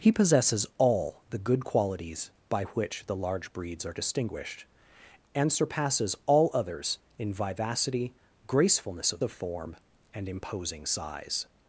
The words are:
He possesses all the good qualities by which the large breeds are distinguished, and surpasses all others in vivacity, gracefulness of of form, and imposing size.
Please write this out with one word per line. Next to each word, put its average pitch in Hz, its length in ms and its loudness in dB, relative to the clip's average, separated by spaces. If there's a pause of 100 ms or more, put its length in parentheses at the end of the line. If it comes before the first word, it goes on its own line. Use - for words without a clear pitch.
He 220 100 10
possesses 139 540 4 (140)
all 101 500 2
the 117 80 -4
good 123 260 2
qualities 90 680 -2 (180)
by 101 140 0
which - 420 -4
the 101 100 -2
large 95 380 -4
breeds 87 320 -8
are 85 80 -8
distinguished, - 720 -6 (680)
and 147 180 4
surpasses 139 640 0 (100)
all 151 300 6
others 90 420 -4 (220)
in 107 120 -4
vivacity, 113 840 -4 (320)
gracefulness 131 680 2
of 87 100 -4
of 123 100 -2
form, 85 460 -8 (380)
and 98 120 -6
imposing 90 600 -8
size. 76 580 -6 (240)